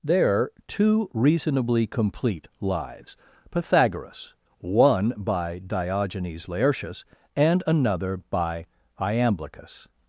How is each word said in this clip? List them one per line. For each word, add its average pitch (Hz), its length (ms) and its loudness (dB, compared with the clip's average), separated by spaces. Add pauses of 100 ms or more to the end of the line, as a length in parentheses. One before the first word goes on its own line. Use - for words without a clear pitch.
There 131 460 2 (180)
two 214 460 0
reasonably 123 720 2
complete 107 640 -2 (120)
lives 82 560 -4 (360)
Pythagoras, 127 840 0 (240)
one 110 580 4
by 92 440 -2
Diogenes 92 880 -4
Laertius, 110 580 -2 (300)
and 170 300 2
another 98 500 0
by 82 500 -4 (320)
Iamblichus. 104 920 -2 (180)